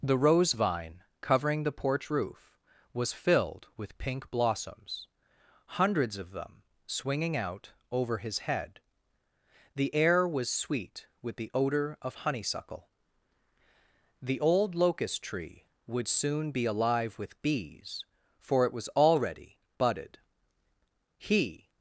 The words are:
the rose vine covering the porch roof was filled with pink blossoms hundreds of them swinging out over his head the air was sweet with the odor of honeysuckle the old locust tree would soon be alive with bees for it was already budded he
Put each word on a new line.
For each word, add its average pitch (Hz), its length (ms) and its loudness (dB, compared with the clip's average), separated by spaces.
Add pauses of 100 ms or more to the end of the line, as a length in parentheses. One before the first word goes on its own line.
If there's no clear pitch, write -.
the 135 140 4
rose 165 360 6
vine 87 500 0 (180)
covering 151 400 2
the 147 100 0
porch 139 400 -2
roof - 480 -4 (360)
was 123 200 -2
filled 113 540 0 (100)
with - 220 -12
pink 135 320 -6
blossoms - 800 -2 (580)
hundreds 160 500 0
of 92 140 -10
them - 320 -12 (240)
swinging 156 480 -4
out 98 380 -6 (180)
over 120 280 -2
his 107 200 -6
head 95 400 -6 (960)
the 139 180 0
air 175 360 4
was 135 200 -2
sweet - 600 -6 (120)
with 117 140 -6
the 113 200 -8
odor 143 480 0
of - 240 -6
honeysuckle 104 640 -6 (1300)
the 131 180 -2
old 175 360 2
locust 170 480 0
tree 82 420 -8 (220)
would 117 200 -2
soon 151 440 -2
be 123 160 0
alive 113 500 0
with - 240 -10
bees - 640 -4 (340)
for 127 280 2
it - 60 -4
was 117 160 -8
already 143 680 2 (220)
budded 110 400 -2 (1000)
he 156 640 -2